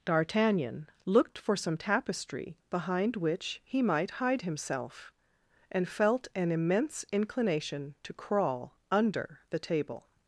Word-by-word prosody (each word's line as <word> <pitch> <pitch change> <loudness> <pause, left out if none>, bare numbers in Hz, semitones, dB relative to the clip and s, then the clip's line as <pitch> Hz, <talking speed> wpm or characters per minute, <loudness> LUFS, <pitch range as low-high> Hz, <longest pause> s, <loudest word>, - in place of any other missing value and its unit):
D'Artagnan 165 - +2 0.2
looked 240 +11 +5
for 215 - +1
some 170 -3 -1
tapestry 200 -4 -2
behind 185 +5 0
which 170 -2 -2
he 265 0 0
might 180 -2 +1
hide 255 0 +2
himself, 150 -6 -5 0.6
and 185 -2 +1
felt 220 +4 +2
an 175 -2 +1
immense 185 - +1
inclination 165 - -1
to - - -10
crawl 180 -12 -1
under 195 -6 +1
the 165 - -1
table. 155 -2 -3
185 Hz, 125 wpm, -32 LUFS, 160-215 Hz, 0.6 s, looked